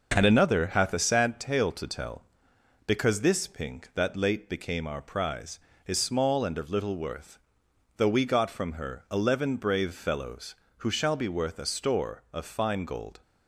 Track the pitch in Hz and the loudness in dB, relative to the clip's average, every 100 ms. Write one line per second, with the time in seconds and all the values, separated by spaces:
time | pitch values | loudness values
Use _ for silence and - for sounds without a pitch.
0 | _ - 101 117 185 85 85 104 95 87 | _ 4 8 8 6 4 2 2 2 0
1 | - 117 120 113 - 139 95 - - - | 2 2 2 -2 -4 0 0 -2 -10 -8
2 | 60 - _ _ _ _ _ _ - - | -8 -10 _ _ _ _ _ _ -2 2
3 | 120 101 135 190 - - 76 64 - - | 2 4 2 2 -4 -8 -8 -8 -8 -2
4 | 92 90 98 104 - 90 - 85 78 71 | -2 2 0 0 -4 -8 -4 -4 -4 -8
5 | - 98 87 64 - - _ _ - 92 | -6 -4 -4 -4 -12 -16 _ _ -6 -4
6 | - 123 135 139 104 80 78 101 101 92 | -2 0 2 0 0 -4 -2 -2 -2 -4
7 | 78 65 - - _ _ _ _ _ - | -6 -8 -14 -20 _ _ _ _ _ 2
8 | 107 117 131 123 113 - 90 80 67 64 | 4 4 2 2 0 -2 -6 -4 -8 -8
9 | _ 101 110 135 143 127 104 98 92 - | _ 0 2 0 0 -2 0 0 0 -2
10 | - 73 64 62 - - _ _ 113 - | -4 -2 -4 -12 -16 -18 _ _ -4 0
11 | 156 151 113 85 82 - 73 - 139 113 | 0 0 -2 0 -2 -4 -6 -2 0 0
12 | 60 - _ 82 - - 110 98 78 60 | 0 -8 _ -10 -6 -2 0 -2 -4 -6
13 | 53 - _ _ | -8 -16 _ _